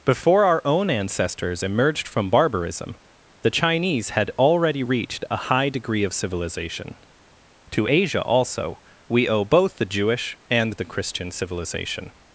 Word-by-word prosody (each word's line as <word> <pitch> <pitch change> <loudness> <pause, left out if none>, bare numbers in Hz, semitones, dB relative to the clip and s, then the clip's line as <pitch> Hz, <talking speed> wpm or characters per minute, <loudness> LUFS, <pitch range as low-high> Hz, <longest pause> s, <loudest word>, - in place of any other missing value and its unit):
Before 170 - +5
our 170 -3 +3
own 170 +7 +2
ancestors 90 - -2
emerged 120 +11 +1
from 100 -4 -3
barbarism, - - +1 0.5
the - - +3
Chinese 165 - +1
had 105 -2 0
already 155 0 +4
reached 125 -3 -2
a - - -1
high 130 +2 +1
degree 115 -6 -2
of 95 - -2
civilization. 85 -4 -5 0.8
To 110 - 0
Asia, 160 - +2
also, 125 0 0 0.3
we 120 +1 +3
owe 105 -2 +1
both 180 - +4
the - - -1
Jewish 100 +5 -1
and 115 -3 +2
the - - -6
Christian 90 -1 -6
civilization. 85 -2 -6
120 Hz, 140 wpm, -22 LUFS, 100-150 Hz, 0.8 s, Before